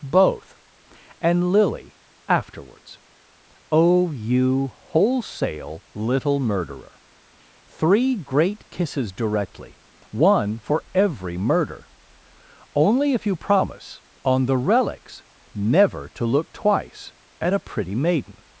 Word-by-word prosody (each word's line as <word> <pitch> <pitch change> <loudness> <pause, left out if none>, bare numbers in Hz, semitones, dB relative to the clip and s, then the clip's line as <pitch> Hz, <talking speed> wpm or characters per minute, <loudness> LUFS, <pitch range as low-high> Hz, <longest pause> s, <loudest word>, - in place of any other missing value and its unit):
"Both; 190 - +2 0.6
and 175 +1 +2
Lily 205 -4 +1 0.3
afterwards." - - -4 0.7
"Oh 175 +2 +4
you 130 +1 0
wholesale 160 - -2
little 135 +6 0
murderer! 100 - -4 0.7
Three 220 +11 +2
great 170 - -1
kisses 140 - -4
directly, 105 0 -4 0.3
one 120 - +2
for 150 +7 -2
every 130 - 0
murder." 95 - -1 0.8
"Only 245 - +3
if 235 - -2
you 200 -2 +1
promise, 195 +3 -1 0.2
on 130 0 +3
the 130 +1 +1
relics, 125 - 0 0.3
never 125 - +2
to 120 - -3
look 140 +7 0
twice 210 -1 -2 0.3
at 175 +3 0
a 200 - +2
pretty 100 - -6
maiden." 155 +2 -1
150 Hz, 105 wpm, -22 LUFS, 115-190 Hz, 0.8 s, Oh